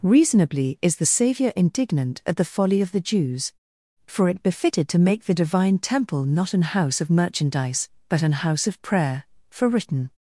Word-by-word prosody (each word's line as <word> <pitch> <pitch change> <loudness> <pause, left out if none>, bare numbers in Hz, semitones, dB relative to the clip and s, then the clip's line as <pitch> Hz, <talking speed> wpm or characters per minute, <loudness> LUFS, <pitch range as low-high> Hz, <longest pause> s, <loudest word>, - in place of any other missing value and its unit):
Reasonably 185 - +4
is 175 -2 +2
the 165 - -3
Saviour 250 - +3
indignant 170 - -1
at 180 - -2
the 180 -4 0
folly 195 0 +1
of 195 -3 -3
the 200 -1 -1
Jews. 150 - -2 0.5
For 190 -5 +1
it 180 +1 -4
befitted 185 - 0
to 175 - +2
make 200 +5 +3
the 190 - +1
Divine 185 +3 +2
Temple 185 - -2
not 170 +7 -1
an 180 - +3
house 160 -6 0
of 165 +1 -3
merchandise, 145 -6 0 0.2
but 170 -3 0
an 155 -1 +2
house 155 +2 -1
of 205 -3 -5
prayer: 145 -9 -2 0.2
for 250 - 0
written. 160 - -2
175 Hz, 180 wpm, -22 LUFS, 150-200 Hz, 0.5 s, Reasonably